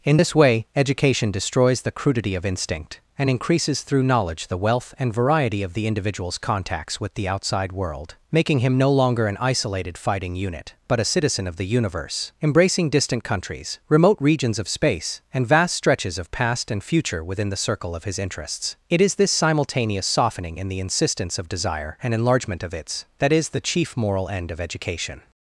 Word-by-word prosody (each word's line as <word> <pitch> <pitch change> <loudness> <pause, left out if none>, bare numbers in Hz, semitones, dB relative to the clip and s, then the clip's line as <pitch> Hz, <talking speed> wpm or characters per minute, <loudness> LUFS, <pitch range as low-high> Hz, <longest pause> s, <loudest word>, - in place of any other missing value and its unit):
In 145 +1 +5
this 175 +1 +5
way 125 -8 +6
education 140 -4 +3
destroys 125 +5 +2
the - - -3
crudity 120 -9 -1
of 90 - -5
instinct, 95 -2 -5 0.2
and 135 -1 +1
increases 150 +3 +1
through 135 -2 +1
knowledge 110 -12 0
the 90 - -4
wealth 115 +6 -1
and 125 -4 -2
variety 120 -3 +2
of 95 -3 -6
the 110 +2 -3
individual's 100 -5 -3
contacts - - -4
with - - -7
the 100 - -4
outside 95 0 -2
world, 85 -5 -7 0.2
making 160 -4 +3
him 130 0 +3
no 135 +1 +5
longer 125 -4 +3
an 100 -1 -3
isolated 95 -8 -1
fighting 95 -3 -3
unit, 90 -4 -8
but - - +2
a - - +2
citizen 95 -2 +1
of 85 - -11
the 95 - -4
universe, 115 -3 -2
embracing 170 +3 +4
distant 130 -5 +1
countries, 100 -6 -6
remote 175 +7 +7
regions 140 -6 +2
of - - -5
space, - - 0
and 130 -3 -1
vast 170 +3 +5
stretches 125 - +1
of 85 -3 -9
past 120 -1 -1
and 100 - -4
future 150 - 0
within 100 +4 -4
the 100 -2 -2
circle 85 - -3
of 85 0 -10
his 95 -2 -5
interests. 100 -1 -5
It 170 +1 +3
is 200 -2 +5
this 200 -2 +4
simultaneous 135 - +1
softening 85 -2 0
in 95 0 -6
the 95 0 -5
insistence 95 - -1
of 85 - -8
desire 80 -4 -4
and 125 -2 -2
enlargement 125 +2 +1
of - - -8
its - - -6
that 140 +2 +3
is 160 -3 +3
the 135 - -3
chief 170 -2 -1
moral 100 -5 -1
end 90 -3 -6
of 85 - -10
education. 85 - -6
115 Hz, 190 wpm, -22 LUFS, 95-140 Hz, 0.2 s, remote